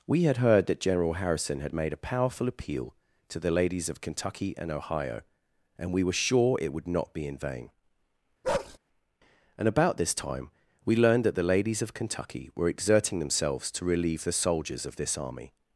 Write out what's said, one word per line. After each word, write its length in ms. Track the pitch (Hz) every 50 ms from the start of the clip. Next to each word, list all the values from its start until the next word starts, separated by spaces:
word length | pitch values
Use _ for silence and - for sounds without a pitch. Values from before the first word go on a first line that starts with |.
| _
We 160 | - 139 165 175
had 140 | 151 127
heard 280 | 117 123 117 110 101 87
that 140 | - 82 -
General 340 | - 92 92 90 87 82 82
Harrison 460 | 90 98 90 80 78 - - 73 69
had 160 | 71 - -
made 200 | 82 78 78 76
a 140 | - -
powerful 400 | - 127 127 127 127 - - 127
appeal 480 | 123 - - - - 73 64 60 - _ _ _ _ _ _ _
to 120 | _ - 82
the 120 | 80 87
ladies 380 | 85 87 90 90 92 90 82 87
of 120 | 78 -
Kentucky 540 | - 85 78 - - 95 - - 101 98 -
and 140 | - 85 82
Ohio, 500 | 76 73 - - 80 78 71 64 57 55 - _ _ _ _ _ _ _ _ _ _
and 160 | - - 90 90
we 100 | 95 92
were 100 | 90 92
sure 440 | - - - 131 123 120 127 127 -
it 120 | 76 76 69
would 140 | 80 78
not 260 | 87 87 85 - - _
be 140 | 82 76
in 100 | 71 71
vain; 320 | 65 73 69 65 60 60 60 _ _ _ _ _ _ _ _ _ _ _ _ _ _ _ 170 - - - - - - _ _ _ _ _ _ _ _ _ _ _ _ _ _ _
and 100 | - 104
about 280 | 110 104 151 160 185 -
this 180 | - 85 - -
time 360 | - - 71 67 64 64 67 _ _ _ _ _ _ _
we 100 | - 113
learned 300 | 113 117 117 113 123 113
that 120 | 104 76
the 160 | 92 87 87
ladies 300 | 92 98 104 113 110 107
of 120 | 117 107 -
Kentucky 560 | - - - - - - - - 62 65 - _
were 140 | - 85
exerting 520 | 85 - - - 101 107 107 101 - 104 90
themselves 520 | 76 69 - - 80 73 67 67 - -
to 140 | - - 90
relieve 400 | 87 87 87 85 82 82 78 -
the 80 | 87 85
soldiers 520 | - - 92 85 80 78 - 64 62 -
of 120 | 69 -
this 200 | - 73 - -
army. 360 | - 71 64 62 60 62 - _ _ _ _ _